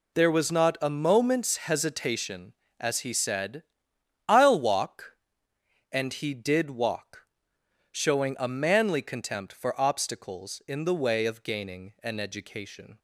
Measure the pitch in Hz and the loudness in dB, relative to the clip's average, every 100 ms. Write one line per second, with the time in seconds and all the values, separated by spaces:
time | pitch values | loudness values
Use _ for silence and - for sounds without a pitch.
0 | _ - 165 160 143 165 165 160 147 147 | _ 2 4 4 2 2 2 2 -4 0
1 | 160 214 247 254 220 - - 156 156 - | 4 4 4 0 -2 -4 -2 0 -2 -2
2 | 139 113 - 92 95 _ _ _ 117 - | -4 -4 -4 -10 -12 _ _ _ -4 -4
3 | 127 110 - 101 98 143 _ _ _ _ | -4 -2 -2 -2 -4 -10 _ _ _ _
4 | _ _ - 226 285 202 117 95 - - | _ _ 4 8 8 6 2 2 -2 -8
5 | - _ _ _ _ _ _ _ _ 135 | -20 _ _ _ _ _ _ _ _ -4
6 | 131 - 147 131 113 156 147 123 117 90 | -4 -6 -6 -4 0 2 0 -2 -2 -2
7 | _ - _ _ _ _ _ _ _ - | _ -20 _ _ _ _ _ _ _ -2
8 | - 143 135 135 123 127 151 208 214 151 | 0 2 0 -2 -6 -2 2 4 4 0
9 | - 127 - 107 95 - 127 - 135 - | -4 -10 -6 -8 -8 -6 -6 0 0 0
10 | - 117 - 92 98 - - 139 160 180 | -6 -6 -10 -12 -12 -14 -10 -6 -2 0
11 | 123 110 113 110 - 107 98 92 95 _ | 2 2 0 -4 -6 -6 -6 -12 -16 _
12 | 117 110 104 104 - 113 98 - 90 110 | -8 -6 -8 -10 -12 -14 -14 -16 -20 -20